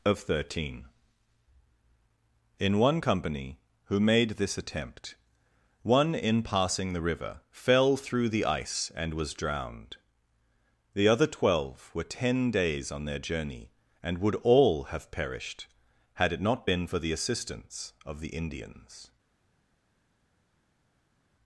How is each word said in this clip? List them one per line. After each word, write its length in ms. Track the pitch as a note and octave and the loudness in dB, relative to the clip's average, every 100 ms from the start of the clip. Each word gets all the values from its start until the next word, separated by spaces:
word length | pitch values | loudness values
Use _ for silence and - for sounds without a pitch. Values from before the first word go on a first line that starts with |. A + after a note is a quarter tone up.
Of 140 | G2+ G2 | 2 0
thirteen, 680 | - D#2 D2 E2+ D2 B1 B1+ _ _ _ _ _ _ _ _ _ _ _ _ _ _ _ _ _ | 0 -2 -2 -6 -6 -8 -18 _ _ _ _ _ _ _ _ _ _ _ _ _ _ _ _ _
in 220 | G2 G2+ | 2 4
one 220 | B2 D#3+ | 4 4
company, 580 | C#3 F#2+ D#2+ C#2+ C2 - _ _ | 0 0 -2 -6 -8 -14 _ _
who 160 | _ G2+ | _ 2
made 320 | G#2+ A2+ A#2 | 4 4 2
this 260 | G#2 G2 - | 0 -2 -2
attempt, 580 | - E2 C2 - - - _ _ _ _ _ _ | -6 -8 -8 -14 -18 -18 _ _ _ _ _ _
one 320 | G2+ B2+ D#3 | 2 4 4
in 260 | D#3+ G#2+ A2+ | 0 2 2
passing 520 | A2+ G2+ F#2 - F#2 | 2 0 0 0 -2
the 100 | F2+ | -2
river 380 | E2 D#2 A1 G1+ _ | -2 -2 -6 -12 _
fell 460 | - - B2+ C3+ C3+ | -6 4 4 4 2
through 320 | - B2 A#2+ | -2 -2 0
the 140 | G#2+ | 0
ice 480 | D2 D2 - - - | 0 0 -4 -6 -6
and 180 | - E2 | -4 -4
was 220 | D#2+ D2+ | -2 -4
drowned. 640 | - D#2 D2 B1 A1+ G#1+ - _ _ _ _ _ _ _ _ _ | -4 -4 -4 -6 -12 -18 -20 _ _ _ _ _ _ _ _ _
The 120 | G2 G2+ | 2 4
other 200 | A#2 D3+ | 6 2
twelve 640 | - A2+ E2 C#2 B1+ - | 2 2 2 0 -10 -10
were 240 | E2 - - | -8 -8 -4
ten 320 | B2 B2+ B2 | -2 0 0
days 420 | G#2+ F2 C#2+ C2+ | 0 0 -2 -6
on 140 | D2 | -8
their 140 | D2 C#2+ | -6 -6
journey, 500 | - E2 D2 B1 A1 _ _ _ | -4 -4 -4 -10 -16 _ _ _
and 180 | E2+ F2 | -6 0
would 160 | G#2 - | 0 0
all 480 | A#2+ B2+ B2+ D2+ | 6 8 6 2
have 280 | C2 E2 - | -4 -8 -8
perished, 560 | - C#2 B1 - - - _ _ _ _ | -6 -6 -6 -10 -14 -18 _ _ _ _
had 180 | - F2+ | 0 0
it 80 | D#2+ | 2
not 260 | G2+ B2+ | 0 0
been 240 | - F2+ | 0 0
for 140 | E2+ F2+ | 0 -2
the 140 | E2 | -2
assistance 800 | D#2 - A#2 - A1+ - - - _ | -2 -2 -4 -6 -12 -12 -14 -14 _
of 140 | - D2+ | -12 -8
the 160 | D#2+ | -8
Indians. 760 | D#2+ D#2+ C2+ G#1 - - - - _ _ _ _ _ _ _ _ _ _ _ _ _ _ _ _ _ _ _ _ _ _ _ | -4 -6 -6 -12 -16 -20 -20 -20 _ _ _ _ _ _ _ _ _ _ _ _ _ _ _ _ _ _ _ _ _ _ _